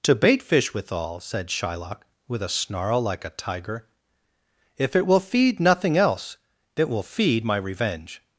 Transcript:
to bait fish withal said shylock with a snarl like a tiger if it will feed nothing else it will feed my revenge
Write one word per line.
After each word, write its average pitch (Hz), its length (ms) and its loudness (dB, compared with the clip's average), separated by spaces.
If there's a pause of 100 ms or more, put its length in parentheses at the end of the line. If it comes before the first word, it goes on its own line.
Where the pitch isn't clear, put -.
to 139 120 6
bait 240 260 4
fish - 320 0
withal 87 460 -6
said 92 300 -8
shylock 85 580 -6 (200)
with 120 140 -6
a 92 80 -4
snarl 104 540 -2
like 95 200 -4
a - 140 -12
tiger 95 500 -8 (880)
if 135 200 -2
it 185 100 4
will 185 140 6
feed 247 400 2
nothing 180 360 4
else 160 420 0 (380)
it 156 140 0
will 110 140 -2
feed 123 420 0
my 107 140 0
revenge 95 680 -6 (160)